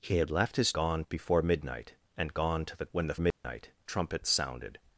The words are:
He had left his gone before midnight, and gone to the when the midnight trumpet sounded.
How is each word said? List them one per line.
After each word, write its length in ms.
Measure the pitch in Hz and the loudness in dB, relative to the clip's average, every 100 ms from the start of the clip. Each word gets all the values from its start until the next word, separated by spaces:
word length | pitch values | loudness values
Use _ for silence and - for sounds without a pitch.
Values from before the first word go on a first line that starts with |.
He 140 | - 90 | 2 2
had 140 | 78 | 2
left 240 | 78 113 | 2 0
his 180 | - 117 | 2 0
gone 320 | 78 80 80 80 | 2 0 0 -4
before 320 | 87 - 87 | -8 4 4
midnight, 520 | 82 82 69 62 - - _ - | 6 2 0 -8 -10 -20 _ -6
and 160 | 80 | -4
gone 320 | - 80 80 | 0 0 0
to 120 | 80 - | -4 -8
the 100 | 78 | -4
when 160 | 87 80 | -2 -2
the 80 | 73 | 2
midnight 520 | 85 - 60 58 - _ - | 2 2 -10 -10 -16 _ -6
trumpet 400 | 101 87 - - | -4 -2 -4 -2
sounded. 520 | - 67 62 57 - _ | -2 -2 -6 -12 -14 _